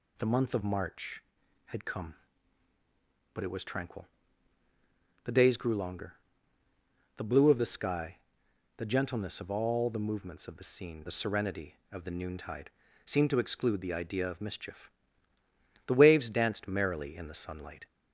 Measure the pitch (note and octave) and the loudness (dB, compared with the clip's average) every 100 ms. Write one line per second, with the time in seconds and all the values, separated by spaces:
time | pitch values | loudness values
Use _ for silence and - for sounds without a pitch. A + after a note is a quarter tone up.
0 | _ _ A2 B2 C3 A#2+ G2+ G2+ F2 - | _ _ 0 0 0 -2 0 -2 -2 -8
1 | - - _ _ _ _ - A2 - - | -14 -14 _ _ _ _ -12 -10 -8 -8
2 | D#2+ - _ _ _ _ _ _ _ _ | -10 -14 _ _ _ _ _ _ _ _
3 | _ _ _ - F#2+ F#2 - F#2+ E2+ - | _ _ _ -8 -6 -6 -6 -8 -8 -12
4 | - _ _ _ _ _ _ _ _ _ | -18 _ _ _ _ _ _ _ _ _
5 | _ _ - A#2+ B2+ A#2 A#2 G#2+ F2+ F2+ | _ _ 0 6 6 4 -2 -2 -4 -8
6 | F2 - _ _ _ _ _ _ _ _ | -14 -18 _ _ _ _ _ _ _ _
7 | _ - A2 B2+ D3 B2+ A#2 - G2+ F2 | _ -10 4 6 8 6 2 -2 -2 -4
8 | E2 - _ _ _ _ _ - A2 B2+ | -6 -12 _ _ _ _ _ -10 0 0
9 | C3 A#2 F#2+ - F#2 G2+ A2+ A#2+ A#2+ G#2+ | 0 -2 -4 -6 -4 -2 0 0 0 -2
10 | G#2+ G#2+ F#2 D2+ - D#2+ - - F2 D#2+ | -4 -4 -6 -12 -14 -10 -10 -8 -10 -10
11 | D#2 - G#2+ G#2 G#2 E2+ D2+ _ _ G2 | -6 -4 0 0 -2 -4 -12 _ _ -10
12 | F2 F2 F2+ F2+ - D2+ - _ _ _ | -6 -6 -4 -6 -10 -12 -14 _ _ _
13 | - C#3+ D3 B2+ - - B2 G2+ F2+ E2+ | -2 2 4 2 0 0 0 0 -2 -4
14 | E2+ F#2+ F2+ F2 G#2 - - - - _ | -4 -2 -2 -4 -8 -8 -12 -16 -20 _
15 | _ _ _ _ _ _ _ _ - B2+ | _ _ _ _ _ _ _ _ 0 10
16 | D3+ D#3 A#2 A2+ A2+ G#2 - G2 G2 E2 | 10 10 2 0 0 0 -4 0 0 0
17 | C#2+ E2 D#2 - - D#2 D2 D#2 - _ | -6 -8 -10 -10 -10 -12 -12 -16 -20 _
18 | _ | _